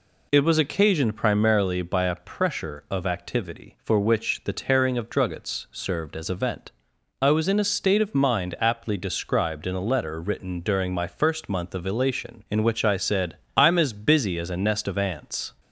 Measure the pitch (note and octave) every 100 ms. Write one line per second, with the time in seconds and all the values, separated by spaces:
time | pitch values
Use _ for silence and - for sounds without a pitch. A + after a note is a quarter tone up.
0 | _ _ _ D3 D3 D#3 D3 - G#3 E3
1 | A#2 G#2 A2 G#2 A2 G#2+ F#2+ F2+ F2 F#2
2 | F2+ F2 - - F3+ - D#2+ D2 _ F#2+
3 | F2+ F2 - B2 F2+ - - _ - G#2+
4 | G#2 A2 - - - - - C3+ C3 B2
5 | A2+ D3 A2+ D#2 - - - - - E2+
6 | D#2 E2 E2 F#2 B2 F2 - _ _ _
7 | _ _ C#3 D#3 D#3 G#3 G3+ - F#3+ G#3
8 | G#3 C#3 C3+ G#2+ F2+ - A2+ A#2 - G2+
9 | F#2+ - - A#2+ E2+ D#2 F#2 F#2 G2+ B2+
10 | D#2+ D#2+ F2+ F#2+ F#2+ F2 F2 G2 F#2 F2+
11 | F2 - D#3 D#3 - F#2+ E2+ F#2 F2+ A2
12 | C3+ - - - - A2 A2 A2 A2 G2
13 | - G2+ F2 - _ - D3+ F3 D3 G#2
14 | G#2+ D#3 A2 E2+ E2 F2+ G#2 G#2 - F#2
15 | G2 D#2 - - - _ _